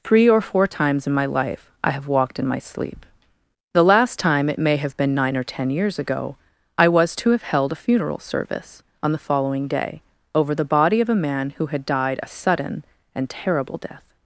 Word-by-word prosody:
Three 225 Hz, +1 st, +6 dB
or 220 Hz, -1 st, +7 dB
four 195 Hz, -1 st, +2 dB
times 145 Hz, -6 st, -1 dB
in 140 Hz, -, -1 dB
my 140 Hz, 0 st, +1 dB
life 130 Hz, -1 st, -3 dB
I -, -, +3 dB
have 140 Hz, 0 st, -7 dB
walked 130 Hz, -2 st, 0 dB
in 135 Hz, -, -2 dB
my -, -, -1 dB
sleep. -, -, -9 dB, 0.7 s
The 170 Hz, -1 st, +6 dB
last 220 Hz, +7 st, +6 dB
time 145 Hz, -4 st, +2 dB
it 150 Hz, -, -3 dB
may 150 Hz, -1 st, +2 dB
have 140 Hz, -2 st, -5 dB
been 140 Hz, 0 st, +1 dB
nine 135 Hz, -1 st, 0 dB
or 130 Hz, -, -1 dB
ten 130 Hz, +1 st, -4 dB
years 180 Hz, +5 st, -1 dB
ago 135 Hz, -1 st, -4 dB, 0.4 s
I 170 Hz, -, +7 dB
was 170 Hz, -1 st, +4 dB
to 235 Hz, -, +1 dB
have 235 Hz, -1 st, +2 dB
held 140 Hz, -1 st, 0 dB
a 160 Hz, -, -8 dB
funeral 240 Hz, 0 st, +1 dB
service -, -, -7 dB, 0.2 s
on 150 Hz, -, +1 dB
the 155 Hz, -1 st, -3 dB
following 135 Hz, -1 st, -1 dB
day, -, -, -4 dB, 0.3 s
over 150 Hz, -1 st, +2 dB
the 155 Hz, -, -1 dB
body 155 Hz, +10 st, +4 dB
of 235 Hz, -, -1 dB
a 230 Hz, -, +3 dB
man 140 Hz, -7 st, -2 dB
who 160 Hz, +2 st, -4 dB
had 140 Hz, -1 st, -5 dB
died 130 Hz, -2 st, -1 dB
a -, -, -11 dB
sudden -, -, -2 dB, 0.3 s
and 130 Hz, 0 st, -4 dB
terrible 150 Hz, -6 st, -3 dB
death. -, -, -14 dB
145 Hz, 215 wpm, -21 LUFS, 135-170 Hz, 0.7 s, or